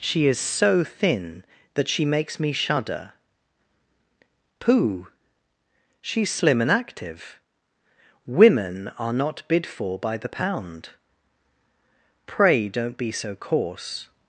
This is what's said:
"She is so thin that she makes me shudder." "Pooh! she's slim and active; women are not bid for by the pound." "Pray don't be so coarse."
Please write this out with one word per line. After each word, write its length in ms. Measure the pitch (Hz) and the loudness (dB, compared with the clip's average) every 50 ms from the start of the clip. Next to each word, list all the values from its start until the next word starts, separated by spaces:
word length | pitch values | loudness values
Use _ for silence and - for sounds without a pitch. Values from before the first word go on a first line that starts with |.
| - | -6
"She 220 | - - 170 147 | -2 0 2 4
is 140 | 139 127 - | 4 2 2
so 440 | - - - - 208 202 190 180 156 | -2 -6 -2 2 2 4 4 2 0
thin 600 | - - - - 185 131 98 87 82 82 90 - _ _ _ _ _ _ | -2 -2 0 0 2 2 0 -4 -10 -12 -16 -20 _ _ _ _ _ _
that 120 | 143 135 | -2 -2
she 180 | - - - 151 | -2 0 0 0
makes 340 | 147 147 151 151 - - - | 0 0 0 -2 -4 -6 -4
me 120 | 156 151 | -2 -2
shudder." 640 | 139 - - - 156 139 107 - 82 82 87 104 _ _ _ _ _ _ _ _ _ _ _ _ _ _ _ _ _ _ _ _ _ _ _ _ _ _ _ _ _ _ | -2 -4 -2 0 -2 -2 -2 -4 -8 -8 -8 -14 _ _ _ _ _ _ _ _ _ _ _ _ _ _ _ _ _ _ _ _ _ _ _ _ _ _ _ _ _ _
"Pooh! 480 | - - 254 240 151 110 95 90 92 - _ _ _ _ _ _ _ _ _ _ _ _ _ _ _ _ _ _ | 2 4 4 4 4 2 0 -4 -10 -14 _ _ _ _ _ _ _ _ _ _ _ _ _ _ _ _ _ _
she's 300 | - - - 226 214 - | -12 -6 -2 -2 -2 -2
slim 280 | - - - 156 131 117 | -2 2 2 4 4 4
and 120 | 117 135 | 2 2
active; 680 | 180 240 240 - - - 101 85 82 87 - - - _ _ _ _ _ _ _ _ _ _ _ _ _ _ _ _ _ _ | 0 0 -2 -8 -12 -12 -12 -12 -12 -14 -18 -20 -20 _ _ _ _ _ _ _ _ _ _ _ _ _ _ _ _ _ _
women 600 | 123 123 156 214 233 160 113 98 90 90 95 98 107 - | -4 8 8 10 10 10 6 0 -4 -8 -10 -10 -12 -8
are 160 | - 117 117 120 | -6 -4 -2 0
not 300 | 127 139 156 151 - - | 0 -2 -2 -4 -10 -4
bid 180 | _ 160 170 165 | _ 0 0 0
for 320 | - - - 110 92 92 95 | -4 -8 -6 -4 -4 -4 -4
by 180 | - 110 110 | -4 -4 -4
the 100 | 110 - | -4 -8
pound." 640 | 117 - - 151 196 196 135 95 87 82 80 - - - _ _ _ _ _ _ _ _ _ _ _ _ _ _ _ _ _ _ _ _ _ _ _ _ _ _ | -10 -6 -4 -4 -4 -4 -6 -6 -8 -12 -14 -16 -18 -20 _ _ _ _ _ _ _ _ _ _ _ _ _ _ _ _ _ _ _ _ _ _ _ _ _ _
"Pray 440 | - - - 202 185 151 120 107 101 | -12 0 4 4 6 6 4 0 -2
don't 280 | 92 120 117 123 120 | -4 -4 -4 -4 -6
be 140 | - 123 113 | -6 -6 -6
so 240 | 107 - - 107 101 | -4 -6 -8 -8 -10
coarse." 760 | - - - - 143 98 85 90 - - - - - - _ _ _ _ | -10 -4 -2 -2 0 0 -4 -6 -10 -12 -12 -12 -12 -14 _ _ _ _